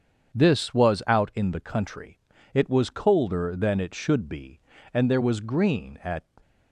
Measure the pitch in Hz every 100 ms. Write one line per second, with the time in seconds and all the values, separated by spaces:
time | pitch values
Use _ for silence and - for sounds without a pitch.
0 | _ _ _ 113 165 147 - 120 120 101
1 | - 113 104 - 98 85 - 117 101 -
2 | - _ _ _ _ 131 135 131 123 -
3 | 208 190 110 87 87 90 107 98 90 -
4 | - 147 78 73 67 65 _ - - 120
5 | 123 131 123 110 110 139 202 117 67 71
6 | 90 82 _ _ _ _ _